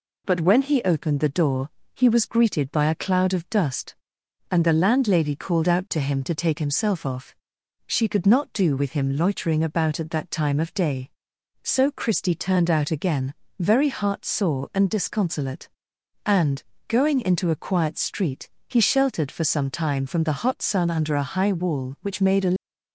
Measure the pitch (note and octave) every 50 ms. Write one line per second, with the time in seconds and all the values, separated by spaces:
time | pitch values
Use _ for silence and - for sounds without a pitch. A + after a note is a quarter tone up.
0 | _ _ _ _ _ - F3+ F3 D#3+ F3 G#3 C4 C4+ - D4 B3+ - F#3 E3 D3+
1 | - D#3 D3 C#3 D3+ D3 - - E3 C#3+ C3+ C3 C3+ - _ - - _ _ -
2 | B3+ A#3+ G#3+ A#3+ - - - A3+ A#3+ G#3+ - D#3 C#3 C#3 - D#3 D3 D3+ D#3+ _
3 | - - F#3 F#3 F#3 F#3 F#3+ F3 E3+ _ - G#3+ E3+ C#3 - - - - - _
4 | _ _ _ _ _ _ _ _ _ _ F#3 E3+ D#3+ E3+ D#3 D#3+ F3 G3+ A#3+ C4+
5 | B3 G#3+ F#3+ E3+ D#3 D3 C#3+ - - - F3 E3 D#3+ F3 F3 F3+ F#3+ _ - D3+
6 | C#3 C#3 C#3 C#3 C3+ - E3 - - E3+ D3+ - D3+ C#3+ - - - G#3 G3 E3
7 | - C#3 B2+ C3 - - _ _ _ _ _ _ _ _ _ _ _ - - -
8 | A#3 - - G3+ E3+ G3 A3+ C#4 - _ _ - F#3+ D#3+ C#3 C3 C#3+ C3+ - D3
9 | C3+ C3+ C3+ C#3+ E3 G3 G3+ - - E3 D#3 D#3 D#3+ D#3 - E3+ D#3+ D#3 D3+ -
10 | D#3+ D#3+ - D#3 - _ - D#3+ D3+ D3 C#3+ C#3+ D#3+ - _ - F3+ D3+ C3+ C3
11 | B2+ - _ _ _ _ _ _ _ _ _ _ _ - - - C4 C#4+ - -
12 | - - G3 - - F#3 E3 _ - F#3 F#3 F#3 E3+ E3 E3 D#3 D3 - D#3+ D3
13 | - F#3 D#3 C3+ C3 C3+ - _ - - _ - F3 F#3+ A3 C4 D4 C#4+ - -
14 | G3+ G3+ G3+ - - - - - G3+ E3+ C#3+ C3 C#3 - - G3 G3 F3+ A3+ G3+
15 | - - - A3 G3 E3 - - C#3 C3+ C3 - - _ _ _ _ _ _ _
16 | _ _ _ _ _ G#3 G3+ F#3+ D#3+ C#3+ C#3 - _ - - - _ - A3 A#3+
17 | C#4+ D#4 D4+ C4 - F#3 F3+ - - E3+ D#3+ - - - G3 F3 E3 D3+ - -
18 | - - - - G3+ D3 C3 - - - - - - _ - A#3+ - - - C4+
19 | C4+ C4 - - D3 C3+ - - D#3+ - - D3+ C#3 C3+ - - E3 D3+ C#3 C3+
20 | C#3 - - E3 D#3+ D#3 C#3+ - - B3 - _ - - - F#3+ F3 E3+ E3+ D#3+
21 | D#3 D#3 D3+ C#3+ C#3 C3 - F#3 F#3+ G#3 G3 E3 F3 F3+ D#3 C3+ C3 B2+ C#3 _
22 | - G3+ - - F#3+ F#3+ F#3+ G3 F#3+ F3+ F3+ F#3+ _ _ _ _ _ _